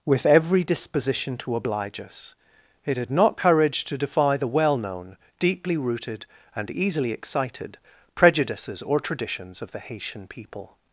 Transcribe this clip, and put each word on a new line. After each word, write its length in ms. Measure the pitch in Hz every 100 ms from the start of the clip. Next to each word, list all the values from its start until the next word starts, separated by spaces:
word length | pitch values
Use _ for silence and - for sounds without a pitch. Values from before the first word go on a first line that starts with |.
With 200 | - 135
every 380 | 147 160 160 185
disposition 720 | 165 165 - 147 135 127 - 123
to 180 | -
oblige 440 | 117 113 104 101 -
us, 340 | 101 - - - _ _ _ _
it 120 | - 127
had 140 | 123
not 260 | 143 214
courage 480 | - 185 160 151 135
to 120 | - 135
defy 400 | 143 - 143 139
the 100 | 123
well 300 | 139 156 135
known, 400 | 101 90 90 95 _ _
deeply 380 | 175 185 180 165
rooted, 480 | 127 117 - 110 - - _
and 160 | - 104
easily 400 | - 196 156 123
excited 680 | - - 143 127 - - - _ _ _
prejudices 680 | - 175 151 123 104 - 95
or 180 | 101 147
traditions 600 | - 151 110 - 92 90
of 100 | 104
the 80 | 101
Haitian 480 | - 110 - 107 95
people. 460 | - 104 104 98 _ _